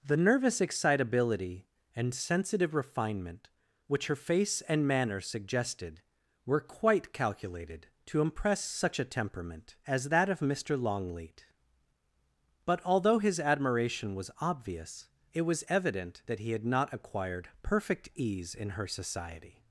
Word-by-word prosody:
The 145 +1 +2
nervous 235 - +5
excitability 120 - +2 0.3
and 125 +2 -1
sensitive 175 - +1
refinement 110 - -3 0.4
which 140 0 0
her 150 - +1
face 175 +9 +2
and 155 -3 +2
manner 130 -7 +2
suggested, 100 -4 -4 0.4
were 145 +4 +2
quite 205 +5 +2
calculated 90 -6 -5 0.2
to 155 - +1
impress 195 +6 +1
such 180 -6 0
a - - -2
temperament 85 -8 -7
as 130 -1 0
that 165 +6 +5
of 190 -4 -1
Mister 140 +1 0
Longleat; 90 -8 -5 1.2
but 175 +1 +2
although 195 +5 +6
his 205 -5 +2
admiration 120 -7 +1
was 95 -1 -7
obvious, 115 - -5 0.2
it 165 - 0
was 165 -1 0
evident 135 - 0
that 115 -2 -4
he 115 +1 -4
had 115 0 -3
not 130 +3 +2
acquired 90 -3 -6
perfect 205 -2 -1
ease 100 - -4
in 105 -4 -7
her - - -4
society. 85 +5 -7
130 Hz, 135 wpm, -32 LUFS, -, 1.2 s, although